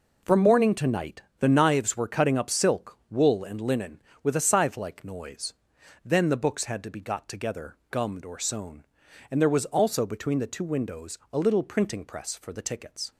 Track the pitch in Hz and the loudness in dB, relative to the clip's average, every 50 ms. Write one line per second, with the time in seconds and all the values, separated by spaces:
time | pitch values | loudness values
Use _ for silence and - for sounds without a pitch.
0 | _ _ _ _ _ - 185 190 196 202 233 240 233 220 202 - 147 135 117 95 | _ _ _ _ _ 2 4 6 8 6 6 6 6 2 2 2 0 0 0 -2
1 | 80 76 - - _ _ _ _ - 135 135 147 156 160 147 139 110 107 - - | -4 -8 -12 -16 _ _ _ _ 4 4 6 6 6 6 4 2 0 -2 -4 -4
2 | 117 107 - - 151 143 135 127 120 - - - - 185 123 87 - - - _ | -6 -4 2 2 2 4 4 0 -2 -2 -2 2 2 2 2 0 -6 -18 -20 _
3 | _ _ 107 120 156 151 117 98 95 95 104 107 110 123 131 120 98 80 76 _ | _ _ 0 4 4 4 4 2 -4 -8 -8 -6 -2 0 0 -2 -2 -8 -12 _
4 | _ _ _ _ _ 143 139 160 - - - 196 175 131 - 117 101 87 - - | _ _ _ _ _ -2 0 0 2 4 4 4 4 2 -2 -6 -8 -8 -10 -12
5 | - 98 95 90 80 71 69 - - - - _ _ _ _ _ _ - - _ | -14 -12 -12 -10 -12 -12 -12 -12 -12 -12 -12 _ _ _ _ _ _ -20 -20 _
6 | _ 123 156 185 180 156 139 120 131 147 - - - - 117 104 98 110 90 107 | _ 0 2 2 4 2 2 2 0 -2 -2 -2 -6 -6 -6 -6 -8 -10 -12 -12
7 | 98 - 104 92 _ - - 98 117 113 104 87 76 71 - _ _ _ - 123 | -6 -6 -6 -6 _ -12 -10 -6 -6 -6 -6 -6 -10 -14 -16 _ _ _ -2 -2
8 | 117 107 95 92 - 87 87 - - - 117 110 95 87 78 73 _ _ _ _ | -2 -2 -4 -8 -10 -12 -10 -6 -6 -4 -4 -6 -8 -10 -14 -16 _ _ _ _
9 | _ _ - - - - 131 147 156 151 143 143 - - - 165 208 220 - - | _ _ -20 -20 -12 -4 0 2 4 4 4 2 0 0 2 2 2 2 2 -2
10 | 117 98 110 - - 147 143 139 117 110 - - 185 160 151 139 120 104 87 80 | -2 -2 -4 -6 -2 -2 -2 -2 -2 -4 -6 -8 -6 -4 -2 -4 -4 -4 -8 -12
11 | 80 85 - - _ _ - 143 170 220 214 196 - - - 214 202 196 - 101 | -12 -14 -16 -16 _ _ -4 0 2 2 2 2 -2 0 0 0 0 0 -2 -10
12 | - - - 78 - - - - - - 92 110 - - 123 113 - - _ - | -10 -10 -12 -10 -10 -10 -12 -12 -12 -12 -12 -8 -6 -8 -8 -8 -10 -18 _ -12
13 | - - _ | -12 -12 _